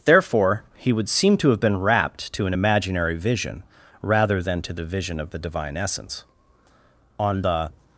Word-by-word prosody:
Therefore 95 +3 +5
he 125 - 0
would 110 -3 -2
seem 200 +1 +5
to 155 -7 +3
have 115 -6 +3
been 105 -4 +2
rapt 95 - +1
to 100 - -2
an 95 - -2
imaginary 95 -3 +1
vision 110 +4 -3 0.4
rather 105 -2 +2
than 90 -1 -3
to 85 +1 -8
the 85 -1 -7
vision 85 -2 -5
of 75 +3 -8
the 95 - -9
Divine 80 -3 -7
essence. - - -5 0.9
On 100 -2 -1
the 80 -4 -1
95 Hz, 175 wpm, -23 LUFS, 85-105 Hz, 0.9 s, Therefore